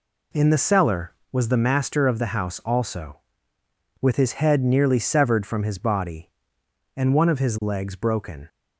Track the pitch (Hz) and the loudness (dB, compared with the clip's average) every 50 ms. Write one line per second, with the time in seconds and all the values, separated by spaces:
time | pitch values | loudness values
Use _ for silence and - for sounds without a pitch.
0 | _ _ _ _ _ _ - 151 151 151 156 151 - - 202 196 170 120 98 87 | _ _ _ _ _ _ 0 2 4 4 4 2 2 2 4 4 4 2 0 -2
1 | 85 - _ _ _ _ - 127 120 110 127 117 117 123 135 143 131 - - 151 | -4 -8 _ _ _ _ -2 -2 0 2 2 2 2 2 0 0 -2 -2 -2 0
2 | 139 131 117 110 120 101 107 110 92 87 - - _ 117 120 123 117 - - 90 | 0 2 0 0 -4 -4 -2 -4 -4 -4 -6 -8 _ -2 -2 -2 -2 -4 -8 -10
3 | 78 71 69 _ _ _ _ _ _ _ _ _ _ _ _ _ _ _ _ _ | -10 -10 -16 _ _ _ _ _ _ _ _ _ _ _ _ _ _ _ _ _
4 | - 131 120 - 135 - - - 156 156 147 139 127 123 127 135 143 135 131 120 | 0 0 2 2 0 0 0 0 2 2 2 2 2 2 2 2 4 2 2 0
5 | - - - 151 143 120 117 110 101 - 113 107 101 107 101 87 110 113 104 98 | 0 0 0 2 2 2 2 0 0 -2 -4 -4 -2 -4 -6 -4 -2 -2 -2 -2
6 | 92 87 82 80 - _ _ _ _ _ _ _ _ _ _ _ _ _ _ 135 | -4 -6 -8 -12 -16 _ _ _ _ _ _ _ _ _ _ _ _ _ _ -2
7 | 131 131 135 147 165 170 156 123 135 123 107 107 107 104 104 95 98 98 95 - | 0 2 2 2 2 2 2 0 0 -2 -2 -2 -4 -4 -2 -4 -4 -6 -8 -4
8 | - 113 113 110 - - 82 71 73 - _ _ _ _ _ | -2 -2 -2 -2 -4 -8 -14 -14 -14 -18 _ _ _ _ _